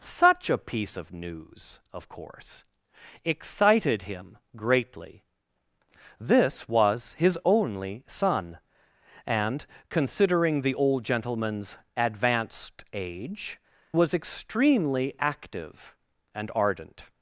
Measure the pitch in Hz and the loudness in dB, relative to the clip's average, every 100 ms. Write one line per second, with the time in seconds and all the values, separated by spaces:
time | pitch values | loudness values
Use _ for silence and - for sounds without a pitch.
0 | - - 349 359 - 127 - 113 101 92 | -14 4 6 6 0 -2 0 -4 -4 -6
1 | 85 87 85 82 78 - - - _ 92 | -10 -8 -8 -10 -14 -18 -20 -20 _ -14
2 | - - 80 - - - _ _ _ _ | -14 -14 -14 -16 -18 -20 _ _ _ _
3 | - - 165 151 - - 208 220 147 107 | -20 -8 -6 -6 -8 2 4 6 2 0
4 | 95 92 92 107 _ 113 110 127 120 92 | -4 -10 -12 -20 _ -6 2 2 2 -14
5 | 85 - _ _ _ _ _ _ _ _ | -16 -18 _ _ _ _ _ _ _ _
6 | - _ 117 254 143 - - 113 104 113 | -20 _ 4 4 4 -2 0 4 4 2
7 | - - 175 175 170 220 151 98 95 107 | -6 0 2 2 2 2 2 -4 -6 -8
8 | - - 196 127 85 85 _ _ _ _ | -12 -2 0 0 -4 -14 _ _ _ _
9 | _ - - 110 107 139 - - _ 165 | _ -16 -2 0 0 -4 -8 -20 _ -2
10 | 135 - 196 175 170 147 135 135 139 135 | -2 0 2 2 2 0 -2 0 0 0
11 | 110 120 120 113 110 104 101 - _ - | 0 -2 -2 -2 -2 -2 -6 -12 _ -2
12 | 117 107 123 120 113 - - - - 104 | -2 2 2 2 -2 -10 -14 -16 -10 -8
13 | 90 87 127 208 - - _ _ _ 165 | -6 -8 -10 -10 -12 -14 _ _ _ 2
14 | 170 170 - - - 220 285 262 151 131 | 2 0 -4 -14 -6 2 4 4 2 0
15 | 135 - 147 143 - 92 80 - - _ | -2 -2 -2 -2 -10 -10 -10 -14 -20 _
16 | _ _ _ 107 107 113 104 85 80 - | _ _ _ -8 -4 2 2 0 -8 -18
17 | - _ | -20 _